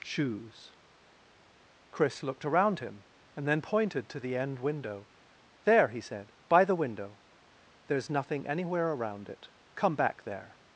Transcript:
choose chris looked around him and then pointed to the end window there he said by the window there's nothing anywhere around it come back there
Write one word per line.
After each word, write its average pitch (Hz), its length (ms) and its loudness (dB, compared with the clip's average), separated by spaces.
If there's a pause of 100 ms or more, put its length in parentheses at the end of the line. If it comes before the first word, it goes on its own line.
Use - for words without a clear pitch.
choose 113 680 -4 (1160)
chris - 320 0
looked 135 220 -6
around 175 340 2
him 104 260 -12 (300)
and 147 120 -4
then 151 140 2
pointed 196 500 -2
to 143 100 -10
the 127 180 -4
end 135 220 -4
window 120 480 -4 (580)
there 208 240 6
he 113 120 -6
said 104 320 -10 (160)
by 180 160 8
the 190 100 2
window 104 440 -6 (680)
there's 139 220 0
nothing 143 380 -2
anywhere 170 440 0
around 104 380 -4
it - 200 -14 (260)
come 175 200 2
back 135 280 2
there 101 340 -10 (180)